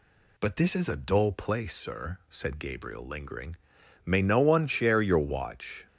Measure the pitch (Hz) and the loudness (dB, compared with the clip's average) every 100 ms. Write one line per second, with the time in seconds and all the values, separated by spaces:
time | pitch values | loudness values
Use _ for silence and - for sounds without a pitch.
0 | _ _ _ _ 104 - 175 185 170 73 | _ _ _ _ -4 2 2 2 -2 -4
1 | 65 101 104 98 - 113 110 - - 55 | 2 4 4 0 -4 -4 -2 -4 -4 -8
2 | 71 92 _ - 71 71 73 62 60 53 | -8 -10 _ -6 -6 -6 -8 -8 -10 -10
3 | 62 73 69 60 67 82 _ _ - _ | -10 -10 -10 -10 -10 -12 _ _ -20 _
4 | - 92 98 110 147 160 151 - 117 110 | -2 2 4 6 6 4 2 2 4 4
5 | 104 82 71 67 65 - - - - | 4 2 2 -4 -6 -10 -14 -14 -16